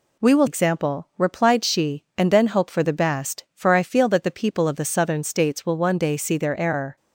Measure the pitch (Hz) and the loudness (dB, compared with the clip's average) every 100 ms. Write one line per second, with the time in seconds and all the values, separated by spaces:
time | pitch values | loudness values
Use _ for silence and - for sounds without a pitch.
0 | _ _ 226 285 277 - 170 165 147 143 | _ _ 4 4 2 0 -2 0 -2 -4
1 | - - 180 - 233 240 - - 151 143 | -10 -2 -2 2 2 2 0 -2 -2 -6
2 | _ - 185 202 226 202 180 - 160 151 | _ -2 4 4 4 0 -2 -2 -2 0
3 | 165 139 135 - _ _ 185 180 180 254 | -2 -2 -8 -12 _ _ 2 2 2 0
4 | 247 185 175 - 214 - 160 151 147 - | 2 2 0 -4 -4 0 -2 -2 -4 -2
5 | 165 156 147 - 151 143 - 165 180 185 | -2 -2 -4 -2 -2 -2 -6 -2 -2 0
6 | 160 147 - 160 151 143 170 147 135 - | -2 -2 -4 -2 -2 -2 -2 -2 -6 -12
7 | _ | _